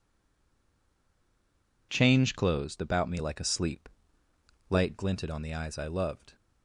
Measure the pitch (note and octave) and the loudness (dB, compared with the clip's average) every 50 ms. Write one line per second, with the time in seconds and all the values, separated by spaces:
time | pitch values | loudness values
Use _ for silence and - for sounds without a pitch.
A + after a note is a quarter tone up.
0 | _ _ _ _ _ _ _ _ _ _ _ _ _ _ _ _ _ _ _ _ | _ _ _ _ _ _ _ _ _ _ _ _ _ _ _ _ _ _ _ _
1 | _ _ _ _ _ _ _ _ _ _ _ _ _ _ _ _ _ _ - - | _ _ _ _ _ _ _ _ _ _ _ _ _ _ _ _ _ _ 2 4
2 | B2+ B2+ C3 C3 C3 - - - G2+ F#2 E2 C#2+ C#2+ D#2+ - - E2 D2 F2 F2+ | 6 6 8 6 4 2 0 0 2 2 2 0 -2 -6 -6 -8 -4 0 0 0
3 | F2 - F2 F2 D#2 D2+ D2+ - D#2 - - - F2+ E2 C2+ - _ - _ _ | 0 0 -2 -4 -4 -4 -6 -4 -4 -4 -2 0 -2 -2 -2 -6 _ -20 _ _
4 | _ _ _ _ _ _ _ _ _ _ _ _ _ _ F#2+ F#2 F#2 E2 D#2 - | _ _ _ _ _ _ _ _ _ _ _ _ _ _ 2 2 2 2 -2 -4
5 | G2 F#2+ F#2 F2 - D#2+ D#2+ D2+ D#2 D#2 D#2+ D#2+ D#2+ D#2 - D2+ D2 D#2 E2 F#2 | -2 -2 -2 -2 -4 -6 -6 -6 -6 -6 -6 -6 -6 -8 -8 -8 -8 -6 -4 -2
6 | F#2 D#2+ D2+ _ _ - - _ _ _ _ _ | -2 -4 -4 _ _ -20 -20 _ _ _ _ _